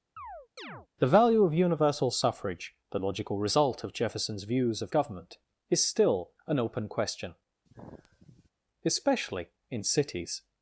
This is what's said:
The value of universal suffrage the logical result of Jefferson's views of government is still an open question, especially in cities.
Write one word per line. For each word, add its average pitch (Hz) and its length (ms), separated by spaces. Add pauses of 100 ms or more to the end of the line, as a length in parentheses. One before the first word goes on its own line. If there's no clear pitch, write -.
(1000)
The 143 80
value 220 380
of 151 80
universal 156 580
suffrage - 640 (160)
the 101 80
logical 98 400
result 117 460
of 98 100
Jefferson's 107 500
views 117 380
of 104 120
government 107 480 (300)
is 170 140
still 117 480 (160)
an 151 100
open 113 300
question, - 480 (1500)
especially 160 680 (200)
in 117 140
cities. - 580 (180)